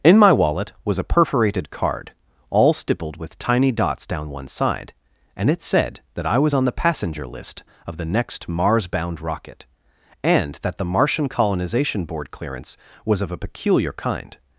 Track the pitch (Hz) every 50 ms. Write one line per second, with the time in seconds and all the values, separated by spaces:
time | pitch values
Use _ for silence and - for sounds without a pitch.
0 | - 165 196 220 220 196 156 101 87 76 76 85 104 - - - _ 104 95 92
1 | 90 - - 170 165 - - 127 113 104 98 98 76 - - - - 80 69 -
2 | - - _ _ _ _ _ _ _ _ - 104 117 151 160 - - - 127 -
3 | 82 78 73 80 82 78 - _ - - 123 123 135 135 117 107 101 78 67 -
4 | - - 87 78 76 76 69 69 67 - - - 135 123 73 50 - - _ _
5 | _ _ _ _ _ _ _ - 98 127 165 - - - 208 165 - 60 65 -
6 | _ _ _ - 78 80 101 127 151 151 143 135 131 123 - - - 170 165 -
7 | - 85 76 76 69 62 62 60 - - - - - _ _ _ _ - 82 80
8 | 82 80 90 117 123 - - - - - 85 85 90 101 110 117 101 87 - 87
9 | 85 87 85 82 80 82 78 - - - - _ - _ _ _ _ _ _ _
10 | _ _ _ _ - 160 180 135 82 73 73 - - 95 87 - 92 87 90 101
11 | 135 147 - - 151 131 - - 110 104 98 90 90 85 104 123 147 - - 101
12 | 85 80 80 78 73 - - - 80 71 67 64 65 - - _ _ - - -
13 | _ 113 104 92 101 80 87 82 - - _ - - 208 190 139 90 71 - -
14 | - 131 104 67 - - - _ _ _ _